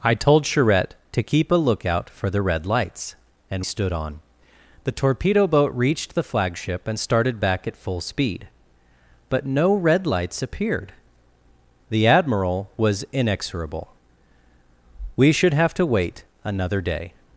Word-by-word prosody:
I 115 - +4
told 145 +6 +5
Charette 110 -12 +3 0.2
to - - 0
keep 155 +3 0
a 175 -1 +5
lookout 95 - -1
for 100 - -5
the 100 - 0
red 80 -4 -1
lights, 110 -2 -2 0.4
and 95 -1 -4
stood 95 0 -3
on. 75 -2 -7 0.6
The - - -2
torpedo 190 - +2
boat 145 -4 +3
reached 130 +5 -1
the 170 - -1
flagship 95 -4 -4
and 110 -1 -3
started 115 +1 +1
back 95 -2 -1
at - - -7
full 90 -2 -7
speed. 90 +3 -4 0.8
But 130 - -1
no 145 +8 +3
red 180 -2 +3
lights 90 - -2
appeared. - - -4 1.0
The 110 0 +2
admiral 100 - +3
was 105 -3 0
inexorable. 95 - -3 1.2
We 135 +5 +7
should 170 +2 +4
have 165 +2 +3
to 185 - +2
wait 100 - -1 0.2
another 100 -1 -3
day. - - -5
110 Hz, 145 wpm, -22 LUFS, 95-145 Hz, 1.2 s, We